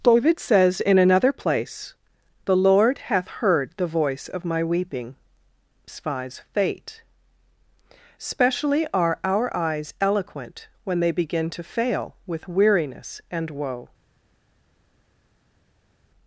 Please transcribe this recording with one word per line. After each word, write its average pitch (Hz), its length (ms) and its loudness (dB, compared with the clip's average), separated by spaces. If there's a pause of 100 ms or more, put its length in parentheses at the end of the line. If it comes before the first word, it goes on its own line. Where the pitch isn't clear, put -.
David 240 360 4
says 185 420 2
in 190 160 4
another 185 340 4
place, - 600 -4 (520)
The 190 120 2
Lord 196 400 4
hath 185 300 -4
heard 165 500 0
the 185 80 -2
voice 156 420 -2
of - 160 -8
my 165 200 -2
weeping'' 165 520 -4 (720)
(Spies 131 540 -8 (100)
fate). - 500 -2 (1160)
Specially 285 760 0
are 170 320 0
our 202 320 -2
eyes 156 440 -4
eloquent 196 680 -4 (160)
when 180 160 -2
they 170 120 2
begin 165 400 -2
to 170 120 -12
fail 226 520 -4 (100)
with 165 200 -8
weariness 175 760 0 (100)
and 165 180 -4
woe. 135 380 -8 (2500)